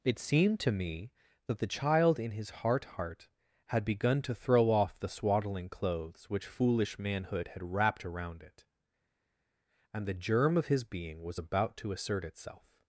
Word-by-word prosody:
It 125 -4 +2
seemed 195 +9 +4
to 130 - +3
me 90 +2 -5 0.3
that 120 -5 -3
the 110 -4 -2
child 160 +2 +5
in 115 0 -4
his 105 0 -7
heart 120 +4 +2
heart 85 -2 -9 0.4
had 115 -3 0
begun 120 +6 +2
to 130 - -3
throw 120 0 +5
off 100 -6 +3
the - - -6
swaddling 100 -3 -1
clothes 85 -5 -5
which 100 -1 -4
foolish 120 -4 +1
manhood 95 -3 -4
had 90 -2 -10
wrapped 105 +3 +2
around 85 -2 -8
it, - - -23 1.3
and 105 -1 -6
the 100 - -1
germ 115 - +3
of 165 -3 +2
his 135 -4 +2
being 85 -5 -9
was 85 +1 -7
about 95 +6 -1
to 105 - -6
assert 95 0 -3
itself. 80 - -14
105 Hz, 170 wpm, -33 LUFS, 90-120 Hz, 1.3 s, child